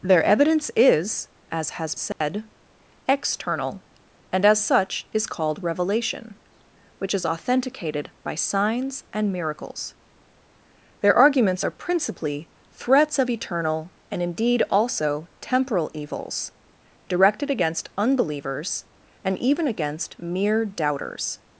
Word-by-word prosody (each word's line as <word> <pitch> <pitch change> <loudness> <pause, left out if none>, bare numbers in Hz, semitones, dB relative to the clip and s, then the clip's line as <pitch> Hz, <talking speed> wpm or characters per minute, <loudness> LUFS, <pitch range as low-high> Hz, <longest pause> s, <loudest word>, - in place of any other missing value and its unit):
Their 185 -3 +6
evidence 300 +8 +4
is, 220 - +4 0.2
as 160 -2 -2
has 160 -2 -4
said, 160 +9 -3 0.6
external, 275 +1 -1 0.5
and 190 +2 +2
as 210 0 +7
such 190 -2 +1
is 215 +1 +1
called 155 +2 -3
revelation, 205 +5 -2 0.6
which 195 +1 -2
is 185 -4 -1
authenticated 165 - -2
by - - -4
signs 225 +10 0
and 210 -1 0
miracles. 160 -4 -5 1.1
Their 200 0 +6
arguments 245 -9 +5
are - - 0
principally 165 - -3 0.2
threats 295 +4 +4
of 255 -2 +2
eternal, 165 -6 -3 0.2
and - - -3
indeed 225 +8 +1
also 155 -8 +1
temporal 250 - 0
evils, 150 -1 -5 0.6
directed 195 +10 +4
against 165 -12 0
unbelievers, 155 - -1 0.4
and 190 0 0
even 290 +5 +2
against 160 - -4
mere 200 +6 0
doubters. 150 -8 -3
195 Hz, 110 wpm, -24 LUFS, 165-240 Hz, 1.1 s, as